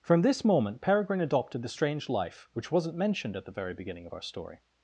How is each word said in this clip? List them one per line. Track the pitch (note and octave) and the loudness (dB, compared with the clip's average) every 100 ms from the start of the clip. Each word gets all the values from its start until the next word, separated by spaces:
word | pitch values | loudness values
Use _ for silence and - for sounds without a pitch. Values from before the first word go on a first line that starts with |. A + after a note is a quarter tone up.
From | - E3+ | 6 6
this | G#3+ C4 | 6 4
moment | A3+ E3+ G#2 A#2 | 4 4 2 -2
Peregrine | - G#3 G3 F#3+ | 2 2 2 -2
adopted | D#3+ C#3 - B2+ | 2 0 0 -8
the | A#2+ | -8
strange | - D3 D3 - | -2 -2 0 -2
life | A2+ F2 - - | -2 -2 -8 -10
which | - - | -10 0
wasn't | F3+ E3 E3 | 0 0 -2
mentioned | G#3 G3 A#2 | 0 0 -4
at | F#2+ | -6
the | - | -8
very | F#2+ F#2 | -8 -6
beginning | F2+ F#2 F2 E2+ | -6 -8 -10 -10
of | |
our | E2 | -12
story. | - - E2 F2 _ _ | -10 -10 -12 -14 _ _